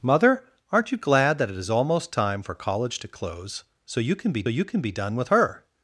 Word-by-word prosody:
Mother, 245 - +5 0.3
aren't 215 +2 +3
you 260 - 0
glad 140 -3 +4
that 120 -8 -1
it 95 - -10
is 95 +1 -7
almost 160 +9 +1
time 100 -1 -1
for 100 - -9
college 120 +5 -3
to - - -11
close, 85 +4 -9 0.2
so - - -4
you 120 +11 0
can 210 +2 -2
be - - -3
you 120 +11 0
can 210 +2 -3
be 110 - -4
done 100 +3 -4
with 125 0 -2
her - - +3
125 Hz, 235 wpm, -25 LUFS, -, 0.3 s, Mother